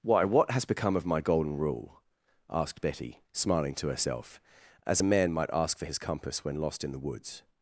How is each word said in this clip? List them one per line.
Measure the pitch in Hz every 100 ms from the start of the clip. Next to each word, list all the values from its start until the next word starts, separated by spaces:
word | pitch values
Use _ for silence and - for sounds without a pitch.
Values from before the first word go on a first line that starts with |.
"Why, | 113 104
what | 95 123 -
has | 127
become | - 110 104
of | 95
my | 87 78
Golden | 78 80 76 73
Rule?' | 76 60 50 - _ _ _ _ _
asked | 80 78 -
Betty, | 78 69 62 - _
smiling | - - 85 71
to | 67 76
herself, | 64 - 60 - - _ - - _
as | - 87
a | 98
man | 101 90
might | 80 80
ask | 78 80 -
for |
his | - -
compass | - 78 65 -
when | 73 73
lost | 76 -
in | 73
the | 67
woods. | 69 57 - - _ _